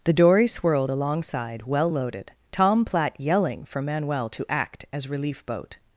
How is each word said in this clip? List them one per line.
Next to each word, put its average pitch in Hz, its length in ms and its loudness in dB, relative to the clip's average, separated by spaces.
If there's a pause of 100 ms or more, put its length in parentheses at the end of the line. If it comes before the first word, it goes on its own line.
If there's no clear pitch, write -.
The 170 80 4
dory 175 340 6
swirled 147 420 2
alongside 135 760 -4
well 143 260 0
loaded, 127 400 -4 (220)
Tom 208 320 4
Platt 160 360 -2
yelling 151 460 0
for 139 160 -6
Manuel 143 480 -4
to - 180 -6
act - 460 -4
as 135 160 -6
relief 143 340 -6
boat. - 340 -8 (200)